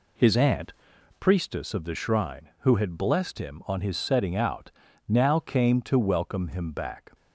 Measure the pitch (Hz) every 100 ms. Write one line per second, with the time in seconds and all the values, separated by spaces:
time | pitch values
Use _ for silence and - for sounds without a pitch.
0 | _ _ 117 113 139 82 82 - _ _
1 | _ _ - 196 - 85 69 98 80 80
2 | - 110 82 67 82 _ 131 107 101 85
3 | 98 165 185 - 73 76 - 95 98 90
4 | - 131 95 87 117 62 - _ _ _
5 | - 113 135 156 - 135 120 123 - 131
6 | 101 87 87 98 87 90 82 73 69 57
7 | - _ _